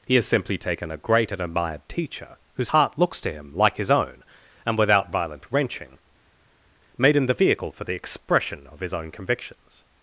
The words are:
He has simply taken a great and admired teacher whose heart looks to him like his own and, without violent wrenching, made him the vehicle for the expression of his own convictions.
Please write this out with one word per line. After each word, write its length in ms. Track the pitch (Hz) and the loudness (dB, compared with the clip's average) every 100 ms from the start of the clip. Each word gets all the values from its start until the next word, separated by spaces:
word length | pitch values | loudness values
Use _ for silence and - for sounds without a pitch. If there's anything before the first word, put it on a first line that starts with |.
He 100 | - | 4
has 100 | 127 | 2
simply 320 | - 107 - 95 | 4 0 0 -6
taken 320 | 92 85 80 | -4 -6 -6
a 80 | 80 | -8
great 340 | - 113 113 | 2 2 2
and 120 | 90 | -4
admired 460 | 87 85 85 78 - | -4 -2 -2 -6 -8
teacher 500 | - 165 - - - _ | -6 -6 -10 -16 -20 _
whose 160 | - 120 | -6 2
heart 320 | 156 139 - | 2 2 2
looks 220 | 175 - | 0 0
to 100 | 92 | -6
him 200 | 76 71 | -6 -8
like 240 | 82 104 - | 2 2 2
his 120 | 101 | 0
own 340 | 139 71 - _ - _ _ | 2 0 -8 _ -20 _ _
and, 140 | - 110 | -4 2
without 340 | 104 101 92 | 4 4 2
violent 340 | 95 82 76 - | -2 -2 -8 -4
wrenching, 480 | 135 131 - 65 65 _ _ _ _ _ _ _ _ _ - | -2 -2 -8 -14 -20 _ _ _ _ _ _ _ _ _ 2
made 200 | 131 147 | 4 4
him 100 | 127 | 2
the 80 | |
vehicle 360 | 120 190 110 82 | 2 2 2 -2
for 140 | - | -8
the 100 | - | -8
expression 720 | 92 - - - 156 - - 69 | -6 -4 -6 0 0 0 -12 -16
of 140 | 85 | -8
his 120 | 90 | -6
own 180 | 85 80 | -4 -6
convictions. 760 | - 95 120 - - _ - _ _ | -10 -4 -4 -4 -18 _ -20 _ _